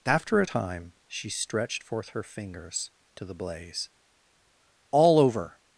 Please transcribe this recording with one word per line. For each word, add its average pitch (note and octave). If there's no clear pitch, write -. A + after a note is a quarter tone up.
After E3
a F#3
time F2+
she -
stretched -
forth -
her A2
fingers F2
to -
the F#2
blaze. E2+
All D#3
over! A2